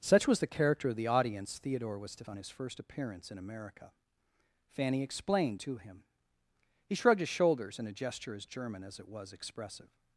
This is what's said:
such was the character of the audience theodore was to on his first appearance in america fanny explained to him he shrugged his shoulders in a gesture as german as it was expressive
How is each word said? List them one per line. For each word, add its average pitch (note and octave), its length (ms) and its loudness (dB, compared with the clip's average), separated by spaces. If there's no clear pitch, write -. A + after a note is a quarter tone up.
such - 240 8
was B3+ 120 6
the D3 80 0
character D3 420 2
of A2+ 60 -2
the A2 100 -2
audience A#2 540 2
theodore A#2 400 -4
was G2+ 160 -10
to - 140 -14
on G2+ 80 -8
his G2 140 -10
first - 320 -10
appearance A2 500 -8
in G2+ 80 -10
america G#2 540 -12
fanny C3+ 340 0
explained D3+ 580 0
to C3 180 -6
him F#2+ 260 -18
he G3 120 -2
shrugged A3+ 240 6
his D#3+ 100 -2
shoulders C3 480 2
in A2+ 80 -6
a G#2 60 -6
gesture A#2+ 420 -6
as G2+ 100 -10
german A2 400 -8
as G2 160 -12
it F#2+ 80 -16
was G2 240 -12
expressive - 580 -12